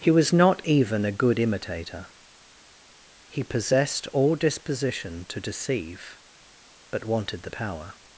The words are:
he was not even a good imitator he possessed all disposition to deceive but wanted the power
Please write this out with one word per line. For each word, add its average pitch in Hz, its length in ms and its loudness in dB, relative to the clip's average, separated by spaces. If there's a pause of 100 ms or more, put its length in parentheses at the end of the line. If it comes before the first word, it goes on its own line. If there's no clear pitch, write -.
he - 80 4
was 160 240 6
not 175 320 4
even 110 400 2
a 104 60 0
good 113 260 2
imitator 95 680 -4 (1200)
he 139 140 -6
possessed - 640 0
all 143 260 2
disposition 131 960 -4
to - 100 -8
deceive 95 800 -6 (720)
but - 160 -6
wanted 107 380 -4
the - 80 -10
power 92 460 -8 (220)